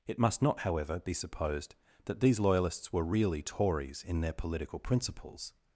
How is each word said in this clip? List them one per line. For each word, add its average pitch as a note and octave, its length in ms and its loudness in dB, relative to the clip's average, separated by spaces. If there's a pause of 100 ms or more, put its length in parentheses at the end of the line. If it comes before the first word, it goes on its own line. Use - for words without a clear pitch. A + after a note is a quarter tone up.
It - 140 -6
must A2+ 220 4
not, C#3+ 200 2
however, D#2+ 380 0
be F2+ 140 -4
supposed D2 640 -4 (300)
that - 140 -4
these B2 200 6
loyalists F#2 520 4
were F2 120 0
really F2 380 2
tories D2 640 -2
in E2+ 180 0
their E2 120 0
political D#2+ 460 -4
principles. - 760 -4 (220)